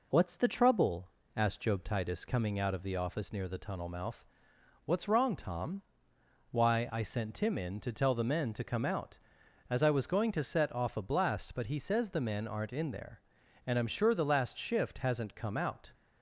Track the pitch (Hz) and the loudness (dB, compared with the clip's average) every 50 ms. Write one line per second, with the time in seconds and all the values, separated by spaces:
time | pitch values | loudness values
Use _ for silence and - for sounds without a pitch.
0 | _ _ - 156 185 - - - 247 220 - - 240 254 247 208 147 101 87 87 | _ _ 4 4 4 4 2 0 0 0 4 6 6 6 6 6 4 2 2 -2
1 | 95 - _ _ _ _ _ - 107 101 - - - 113 104 95 - - 107 98 | -6 -12 _ _ _ _ _ 2 2 2 2 0 0 0 0 0 0 -2 -2 0
2 | 90 87 90 - - - - 123 113 107 101 101 98 98 95 87 92 98 92 90 | 0 -2 -4 -4 -2 -2 0 0 0 0 0 0 0 0 0 -2 -4 -2 -2 0
3 | 90 90 - 110 101 - - 101 95 87 90 90 - - 98 90 87 87 87 87 | -2 -2 -2 -4 -6 -4 -4 -4 -4 -4 -6 -8 -6 -6 -6 -6 -4 -6 -4 -4
4 | 90 110 - - - - _ _ _ _ _ _ _ - _ _ _ - 165 180 | -4 -6 -6 -8 -18 -20 _ _ _ _ _ _ _ -20 _ _ _ -4 -2 -2
5 | - 208 214 233 262 262 185 - - 101 87 82 90 139 190 196 _ _ _ _ | 0 0 2 2 2 0 -2 -4 -6 -6 -4 -4 -4 -4 -6 -8 _ _ _ _
6 | _ _ _ _ _ _ _ _ _ _ - 117 117 117 117 113 120 - 120 117 | _ _ _ _ _ _ _ _ _ _ 0 2 4 4 4 2 0 -2 -2 -4
7 | 110 - - 123 110 110 - - 208 226 196 113 90 87 95 104 - 127 110 - | -4 -2 -2 -4 -4 -4 -4 -2 0 0 0 0 -2 -2 -4 -4 -4 -6 -2 2
8 | 139 135 127 113 113 117 143 170 147 113 107 - 120 - 135 113 120 156 190 143 | 2 2 2 2 0 0 0 0 0 -2 -4 -4 -4 -2 -2 -2 0 0 -2 -2
9 | - - - - _ _ _ _ - - _ _ _ - 123 123 151 151 147 139 | -6 -8 -18 -20 _ _ _ _ -20 -20 _ _ _ -2 2 4 4 4 4 4
10 | 123 - 180 196 226 226 - 160 143 - - 165 151 - - 123 123 117 - 110 | 0 2 2 2 2 2 0 -2 -2 0 2 2 0 2 0 -2 -2 -2 -2 -4
11 | 98 - 135 175 190 151 110 92 - - - 127 117 107 147 143 - - 196 233 | -2 0 0 2 2 2 0 -2 -4 -6 -6 -6 -4 -4 -4 -4 -2 0 0 0
12 | 240 196 - 160 123 110 104 104 110 107 101 107 110 107 123 143 165 151 101 98 | 0 0 -2 -2 0 0 0 -2 -2 -4 -4 -4 -4 -4 -4 -4 -4 -4 -4 -6
13 | - - 117 - _ _ _ _ _ _ _ - _ 127 123 123 117 117 - - | -8 -12 -14 -18 _ _ _ _ _ _ _ -10 _ 0 0 2 2 0 0 2
14 | 208 226 233 185 151 143 147 139 123 - - - - - 233 220 139 - - - | 4 4 4 4 2 2 2 2 2 -2 -6 -8 -6 -2 0 0 0 -2 -4 -2
15 | - 131 123 120 113 104 - - - 107 101 135 175 143 - - - - - _ | -2 0 0 0 -4 -6 -6 -6 -4 -4 -2 -2 -2 -4 -6 -8 -16 -20 -20 _
16 | _ _ _ _ | _ _ _ _